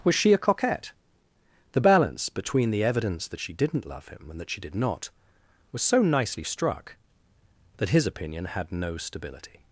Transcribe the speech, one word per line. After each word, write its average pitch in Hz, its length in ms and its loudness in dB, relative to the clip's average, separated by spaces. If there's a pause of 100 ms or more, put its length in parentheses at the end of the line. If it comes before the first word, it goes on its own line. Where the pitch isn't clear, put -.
Was 170 120 4
she 208 180 6
a 196 40 6
coquette? - 540 -2 (800)
The 131 80 2
balance 156 500 4
between 120 420 0
the 104 140 0
evidence 110 440 0
that - 120 -12
she - 120 -10
didn't 139 340 -2
love - 220 -12
him - 220 -16
and 80 100 -10
that 85 100 -10
she - 100 -8
did 80 140 -10
not 110 360 -2 (640)
was - 100 -6
so 254 200 4
nicely 139 420 0
struck, - 520 -4 (800)
that 98 140 -2
his 147 160 4
opinion 82 400 -6
had 87 260 -6
no 87 240 -4
stability. - 640 -12 (120)